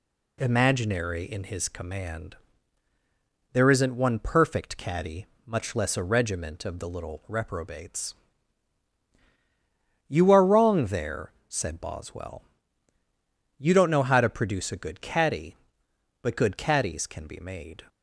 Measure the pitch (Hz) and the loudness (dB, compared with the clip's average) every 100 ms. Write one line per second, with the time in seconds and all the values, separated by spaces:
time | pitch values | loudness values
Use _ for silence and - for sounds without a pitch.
0 | _ _ _ _ 131 120 131 131 110 92 | _ _ _ _ 0 4 4 2 0 -2
1 | 85 85 92 104 90 92 - - 92 98 | -4 -6 -6 -10 -8 -6 -6 -8 -10 -8
2 | 90 80 82 - _ _ _ _ _ _ | -8 -10 -14 -18 _ _ _ _ _ _
3 | _ _ _ _ _ 127 131 131 131 123 | _ _ _ _ _ 4 6 6 2 0
4 | 127 113 - 160 156 95 - - - 87 | 0 0 2 2 2 0 -8 -10 -6 -6
5 | 82 82 - _ - 110 - 117 95 - | -6 -10 -14 _ -6 -6 -2 -2 -2 -2
6 | 90 117 117 92 80 78 101 87 87 87 | 0 0 0 -4 -6 -8 -10 -8 -8 -8
7 | 80 78 - 110 113 90 82 78 87 - | -10 -12 -8 -6 -6 -8 -8 -12 -12 -10
8 | - - _ _ _ _ _ _ _ _ | -10 -14 _ _ _ _ _ _ _ _
9 | _ _ _ _ _ _ _ _ _ _ | _ _ _ _ _ _ _ _ _ _
10 | _ 147 185 196 185 208 226 196 110 92 | _ 4 8 8 8 6 6 4 0 -2
11 | 76 71 - _ _ - 80 80 82 76 | -6 -8 -12 _ _ -6 -6 -6 -10 -10
12 | - - - - _ _ _ _ _ _ | -12 -14 -14 -14 _ _ _ _ _ _
13 | _ _ _ _ _ _ 143 185 170 151 | _ _ _ _ _ _ 4 6 6 2
14 | 131 131 117 - 107 98 - 95 80 - | 4 4 4 0 -4 -4 -6 -8 -10 -10
15 | - 165 156 78 80 _ _ _ _ _ | -6 -2 0 -2 -10 _ _ _ _ _
16 | _ _ 120 - 110 - - 147 104 76 | _ _ -6 0 0 0 -2 0 0 -6
17 | - - 78 - 87 92 78 82 - _ | -10 -10 -14 -14 -12 -12 -14 -18 -20 _